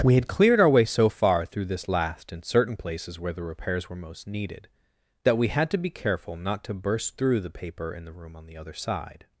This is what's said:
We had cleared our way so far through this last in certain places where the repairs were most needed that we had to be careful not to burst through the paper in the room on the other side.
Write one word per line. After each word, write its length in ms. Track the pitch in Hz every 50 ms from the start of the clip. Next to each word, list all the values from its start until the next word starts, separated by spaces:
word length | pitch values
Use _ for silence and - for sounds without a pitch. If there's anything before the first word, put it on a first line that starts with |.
| -
We 120 | 127 127
had 120 | 127 123
cleared 320 | - - - 196 226 240 214
our 100 | 190 156
way 160 | 135 123 113
so 240 | - - - 113 107
far 360 | - - 110 98 90 85 82
through 200 | - - 101 98
this 220 | 92 95 90 -
last 460 | - 92 87 82 80 78 - - - 87
in 80 | 85
certain 340 | - - - 120 120 107 117
places 440 | - - - 82 82 - - 87 85
where 140 | 85 87 82
the 100 | 87 85
repairs 440 | 82 80 - - 95 90 90 87
were 80 | - 87
most 300 | 90 87 80 85 - -
needed 420 | 101 101 104 101 - - - - _ _ _ _ _ _ _ _ _ _ _ _
that 140 | 127 117
we 120 | 113 120 107
had 200 | - 147 160 156
to 80 | -
be 140 | 180 175 180
careful 440 | _ - - 110 95 85 - - 85
not 280 | 85 87 95 104 101 -
to 100 | - 101
burst 440 | 92 92 98 107 113 - - _
through 240 | - 131 131 123 110
the 100 | 90 85
paper 420 | - - 92 85 - - 85 82 85
in 120 | 85 85
the 60 | 82
room 240 | 80 87 85 80 80
on 120 | 82 80
the 100 | 80 82
other 160 | 80 80 82 -
side. 520 | - - - 101 85 78 - - - - _ _ _